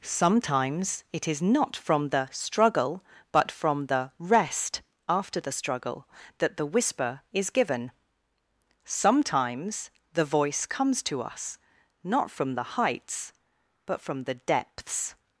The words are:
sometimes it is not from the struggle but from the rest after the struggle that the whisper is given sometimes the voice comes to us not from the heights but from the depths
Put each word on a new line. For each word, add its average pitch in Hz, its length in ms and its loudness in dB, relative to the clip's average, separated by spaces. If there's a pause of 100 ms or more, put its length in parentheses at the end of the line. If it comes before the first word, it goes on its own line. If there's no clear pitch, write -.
sometimes 170 1000 0 (100)
it 160 140 -4
is 151 140 -2
not 240 340 2
from 147 340 0
the 135 220 0
struggle 185 720 0 (280)
but - 200 4
from 143 340 0
the 131 320 0
rest 180 640 0 (260)
after 185 320 -2
the 143 120 -6
struggle 127 560 -4 (320)
that - 180 0
the 156 80 0
whisper 147 560 0 (100)
is 190 200 -2
given 127 400 0 (920)
sometimes 170 1080 0 (220)
the 165 120 2
voice 147 400 2
comes 269 380 0
to 135 180 -4
us - 380 -10 (440)
not 214 280 0
from 135 240 -2
the 120 80 -2
heights - 680 -2 (540)
but - 160 -4
from 135 220 -6
the 131 100 -6
depths - 840 -4 (240)